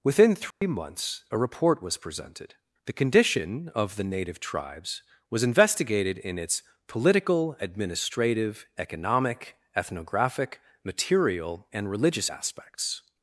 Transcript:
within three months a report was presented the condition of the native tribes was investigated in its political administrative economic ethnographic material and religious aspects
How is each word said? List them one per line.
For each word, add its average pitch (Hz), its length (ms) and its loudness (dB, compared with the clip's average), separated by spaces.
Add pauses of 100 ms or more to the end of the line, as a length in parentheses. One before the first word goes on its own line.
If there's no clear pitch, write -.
within 202 300 8
three - 320 -4
months 87 640 -6
a 113 80 -2
report 127 460 2
was 90 180 -6
presented - 540 -12 (320)
the - 120 -8
condition 135 760 2
of 104 220 -2
the 104 60 -4
native 95 360 -4
tribes 73 640 -8 (260)
was 113 140 0
investigated 113 760 4
in 90 220 -6
its - 240 -4 (240)
political 165 720 2
administrative 107 1040 -2 (140)
economic 107 800 -2 (180)
ethnographic 101 840 -2 (240)
material 92 880 0
and 104 160 -4
religious 104 440 0
aspects - 760 -8 (200)